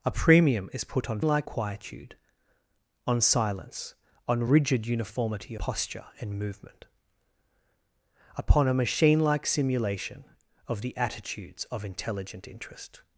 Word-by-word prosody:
A - - 0
premium 150 - +6
is 130 - -3
put 130 -2 -4
on 110 - -4
like 150 -2 +1
quietude; 105 -6 -8 0.9
on 120 -1 +2
silence, 105 -3 +1 0.3
on 120 -1 0
rigid 135 -4 +4
uniformity 115 -2 -4
posture - - -4 0.2
and 100 -1 -6
movement; 105 -1 -9 1.5
upon 145 -3 +4
a 130 0 +1
machine 155 +6 +4
like 150 -2 +1
simulation 125 -9 -1 0.5
of 120 - -3
the 125 +4 -7
attitudes - - -5
of 110 - -8
intelligent 95 -1 -7
interest. - - -14
120 Hz, 120 wpm, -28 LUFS, 105-135 Hz, 1.5 s, premium